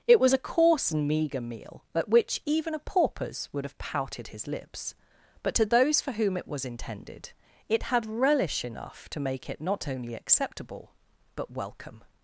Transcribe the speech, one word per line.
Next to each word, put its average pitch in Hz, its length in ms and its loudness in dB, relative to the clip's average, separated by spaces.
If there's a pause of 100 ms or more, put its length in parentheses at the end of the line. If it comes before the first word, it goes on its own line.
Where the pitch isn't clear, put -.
It 233 120 10
was 254 140 6
a 269 60 4
coarse 330 520 4
and 151 160 0
meagre 151 340 0
meal; 117 420 -10 (100)
at - 160 0
which - 380 4
even 311 280 -2
a 302 40 -6
paupers - 760 -2
would 143 120 -4
have 139 120 -10
pouted - 520 -6
his - 180 -10
lips; - 480 -8 (480)
but - 140 -2
to 220 100 4
those 254 340 4
for - 120 -6
whom 208 240 0
it - 120 -6
was 147 160 -4
intended - 680 -8 (360)
it - 160 2
had 240 220 0
relish 233 580 0
enough - 460 -10
to 156 100 -6
make 135 280 -4
it - 120 -8
not 185 260 -2
only 123 280 -6
acceptable, - 760 -2 (440)
but - 160 -6
welcome. 110 500 -10 (220)